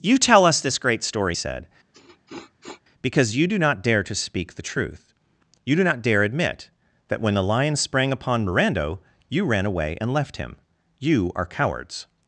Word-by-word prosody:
"You 245 +9 +5
tell 225 -8 +8
us 165 -3 +5
this 135 -3 -1
great 115 -4 0
story," 95 -6 -1
said, - - -6 1.4
"because 130 -3 +1
you 160 +4 +4
do 210 +1 -1
not 145 - +1
dare 110 -4 +3
to 105 - -9
speak 90 -2 -5
the - - -13
truth. - - -7 0.5
You 140 - +1
do 195 - +3
not 160 -9 +1
dare 110 -4 +3
admit 105 - -2 0.4
that - - -3
when 105 -2 0
the 100 - +1
lion 130 +10 +1
sprang 135 -1 +1
upon 120 -4 -2
Mirando 80 -2 0 0.3
you - - -1
ran 100 +1 0
away 85 -4 -4
and 120 +5 -2
left 150 -3 -3
him. - - -10 0.4
You 110 - 0
are - - -3
cowards." - - -5
120 Hz, 180 wpm, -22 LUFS, 100-145 Hz, 1.4 s, tell